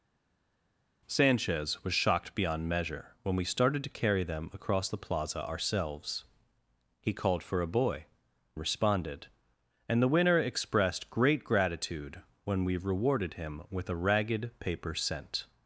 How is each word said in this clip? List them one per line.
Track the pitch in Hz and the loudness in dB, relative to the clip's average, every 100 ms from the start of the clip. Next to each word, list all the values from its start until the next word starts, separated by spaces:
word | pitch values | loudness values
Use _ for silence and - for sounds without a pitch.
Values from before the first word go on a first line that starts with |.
| _ _ _ _ _ _ _ _ _ _ _ | _ _ _ _ _ _ _ _ _ _ _
Sanchez | - 139 123 - 80 76 - | 2 4 4 0 -2 -4 -6
was | 92 | -4
shocked | - - 87 - | 0 2 2 0
beyond | - 90 80 82 | -2 0 0 0
measure | 85 82 71 - _ | 0 -2 -6 -12 _
when | 98 92 | -2 -2
we | |
started | 87 - 123 143 | -2 2 2 2
to | 135 | -6
carry | - 110 98 | -2 2 2
them | 85 80 82 | 0 -4 -6
across | 98 - 95 - | -8 0 0 0
the | - | -8
plaza | - 82 78 - - | -2 -2 -2 -4 -6
ourselves. | 78 - 104 80 76 - - - _ _ _ _ _ _ _ | -4 -2 -2 -2 -6 -8 -10 -12 _ _ _ _ _ _ _
He | - | -4
called | 104 101 87 | 0 0 0
for | - 92 | 0 -2
a | 85 | 0
boy, | 110 127 71 - _ _ _ _ - | 0 0 -2 -10 _ _ _ _ -8
responded, | 76 - 107 98 78 71 - _ _ _ _ _ - | -6 0 2 2 -2 -8 -14 _ _ _ _ _ 0
and | 117 | 2
the | 127 | 4
winner | 160 180 170 | 4 4 4
expressed | 120 - - 110 92 - - | 2 -4 0 2 2 0 -6
great | 113 131 151 | 2 4 2
gratitude | - 107 92 82 - 80 71 87 - _ | 2 4 4 0 -6 -6 -8 -14 -20 _
when | - 95 | -2 0
we | 92 | 2
rewarded | 90 95 95 123 135 87 | 0 0 0 2 0 -2
him | - 78 76 - | -4 -8 -8 -6
with | 92 90 | -6 -4
a | |
ragged | 85 92 104 107 110 120 _ | 0 2 2 2 -2 -4 _
paper | 92 80 80 | -6 -4 -4
cent. | 82 - 76 69 - - _ | -6 -4 -6 -8 -10 -10 _